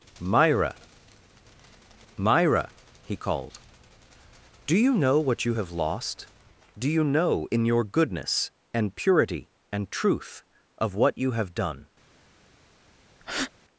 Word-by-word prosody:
Myra, - - +3 1.4
Myra," - - +3 0.4
he - - -4
called; - - -5 1.1
"do 165 - +4
you 255 +5 +5
know 145 - +4
what 130 -7 0
you 120 -1 0
have 100 -6 -4
lost? 80 -2 -4 0.5
Do 130 +6 -1
you 160 +1 +2
know, 155 +4 +1
in 115 0 +1
your 120 0 +3
goodness, 160 +11 0 0.2
and 105 -4 -2
purity, 160 - +2 0.2
and 100 -2 -5
truth, - - -2 0.3
of 110 -3 -2
what 105 - +2
you 130 0 0
have 110 -6 -3
done? - - -5
120 Hz, 115 wpm, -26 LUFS, 105-155 Hz, 1.4 s, you